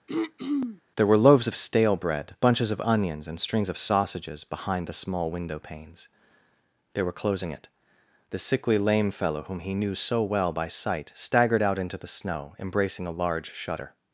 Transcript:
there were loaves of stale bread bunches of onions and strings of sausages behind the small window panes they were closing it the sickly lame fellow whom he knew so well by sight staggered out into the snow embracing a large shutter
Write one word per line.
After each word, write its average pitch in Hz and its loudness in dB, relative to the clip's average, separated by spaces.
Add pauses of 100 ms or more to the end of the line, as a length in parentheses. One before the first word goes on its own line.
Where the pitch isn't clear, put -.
(960)
there 107 4
were 107 8
loaves 120 8
of - -4
stale 110 4
bread 78 -4
bunches 120 4
of 101 -2
onions 90 0
and 82 -8
strings 107 0
of 87 -4
sausages 92 -2
behind 90 -4
the 85 -8
small 87 -2
window 82 -6
panes 78 -16 (840)
they 101 0
were 90 0
closing 92 -2
it - -12 (640)
the 95 -4
sickly 117 2
lame 107 2
fellow 78 -2
whom 92 -8
he 95 -6
knew 101 -2
so 117 0
well 95 0
by 82 -4
sight 87 -4
staggered 117 2
out 98 2
into 92 -4
the - -10
snow 80 -6
embracing 95 0
a 82 -6
large 85 -2
shutter - -8 (180)